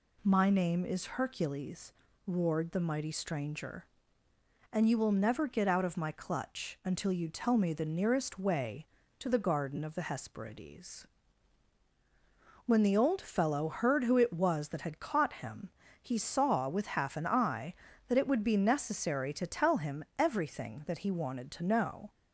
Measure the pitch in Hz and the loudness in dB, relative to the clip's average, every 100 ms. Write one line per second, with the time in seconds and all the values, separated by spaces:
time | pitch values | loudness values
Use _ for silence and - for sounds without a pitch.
0 | _ _ 202 190 190 196 175 170 180 180 | _ _ 4 4 6 4 2 0 -2 -4
1 | - - 254 - 156 143 135 170 - _ | -6 -4 -4 -2 -2 -2 -8 -12 -18 _
2 | _ _ - 180 170 156 165 185 170 151 | _ _ -4 0 2 0 0 -2 0 -2
3 | 156 156 - 151 147 151 131 - - _ | -4 -8 -6 -4 -4 -6 -8 -12 -16 _
4 | _ _ _ _ _ _ _ 214 220 233 | _ _ _ _ _ _ _ 2 2 4
5 | 220 196 208 247 294 - 202 180 180 170 | 4 4 2 2 -2 0 2 2 0 -2
6 | 156 - - 151 - - - - 190 185 | -6 -6 -4 -4 -4 -10 -12 -8 -4 -2
7 | 196 180 165 - - 247 175 160 156 165 | 0 -2 -4 -4 0 2 2 0 -2 0
8 | 208 262 254 - 196 160 117 107 - _ | 2 0 -2 -4 0 0 -2 -8 -14 _
9 | _ _ 262 240 196 147 139 143 156 165 | _ _ -2 0 2 0 0 -4 -6 -6
10 | 160 143 - - 113 110 73 73 180 - | -6 -8 -8 -12 -12 -12 -16 -16 -16 -18
11 | - _ _ _ _ _ _ _ _ _ | -20 _ _ _ _ _ _ _ _ _
12 | _ _ _ _ _ - - 220 208 202 | _ _ _ _ _ -10 2 6 6 6
13 | 269 381 - - 160 147 156 - 233 202 | 4 2 -2 0 2 2 -2 2 2 4
14 | 240 254 240 165 185 156 151 156 165 156 | 4 4 4 2 2 0 -4 -6 -6 -8
15 | - 294 294 - - 214 202 _ - - | -2 0 0 -2 -10 -10 -14 _ -20 -20
16 | - 226 - - 277 165 131 180 202 - | -4 -4 0 2 4 2 2 -2 -2 -2
17 | 139 151 170 240 202 113 139 - - - | -2 -2 0 2 2 -2 -8 -14 -20 -20
18 | _ 247 277 262 208 208 202 285 - 214 | _ 2 4 0 2 4 4 2 0 -4
19 | 175 139 135 147 175 - 311 277 147 143 | -2 -2 -4 -4 -6 2 4 4 0 -6
20 | - - 320 220 156 - 113 131 151 170 | -8 -2 0 0 -4 -6 -10 -10 -8 -4
21 | 202 175 139 131 135 - 175 226 175 - | -2 -2 -4 -6 -10 -6 0 2 0 -6
22 | 208 _ _ | -16 _ _